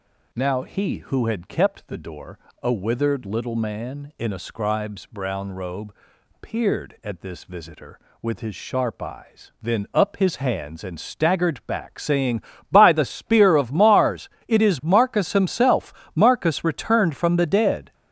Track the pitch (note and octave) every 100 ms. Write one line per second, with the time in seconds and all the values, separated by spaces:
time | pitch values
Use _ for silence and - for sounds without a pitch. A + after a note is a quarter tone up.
0 | _ _ _ A2+ C#3 C3 - - G3+ F#2
1 | - C3+ A2+ G2+ F2 - G3 - _ F#2
2 | E2 D2+ C#2+ G2+ _ _ B2 A2 G2+ A#2+
3 | D3 C#3 G#2 A2 A#2+ A2+ A2 G#2+ A#2+ C#3+
4 | C#3+ - A#2 F#2+ - - G#2+ G#2+ G#2+ G2+
5 | - G#2 F#2+ F#2+ G2 F#2 F#2 F#2 G#2+ _
6 | _ _ _ _ - A3+ A3 A2 C#2+ -
7 | G#2 F2+ F#2 F2 - F2+ E2 D#2 D2 -
8 | _ _ A2+ A2 A2+ G2 - B2+ B2 -
9 | D#2+ A#1 - - - _ A2 A2+ G2+ C#3+
10 | - - F#3 - C3+ F#2 D2 E2 G2 F2
11 | - - D#3+ F3+ F3 C#3+ - F#2 - -
12 | - C#3 C3 A#2 - - _ G3+ G3+ D#3
13 | C3+ - - A3+ G3+ D#3 A#2+ D3 A3 G3+
14 | C3 F2+ - _ - A3 G#3+ D3 D#3 G3+
15 | B3+ G#3+ F#3 G3 F#3 - B3+ C3+ - -
16 | - - A3 B3+ E3+ - E3+ - - A3+
17 | F#3 C#3 E3+ F3 E3+ G3 A3 F2 - _
18 | _